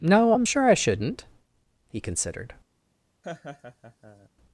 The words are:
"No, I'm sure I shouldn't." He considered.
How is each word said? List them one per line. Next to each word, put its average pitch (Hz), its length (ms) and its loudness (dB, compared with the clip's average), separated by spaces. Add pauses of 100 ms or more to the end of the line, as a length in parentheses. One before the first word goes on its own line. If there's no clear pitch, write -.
"No, 214 320 4
I'm 240 120 2
sure 262 260 2
I 208 60 6
shouldn't." 110 500 -2 (640)
He 113 100 -10
considered. - 560 -8 (2000)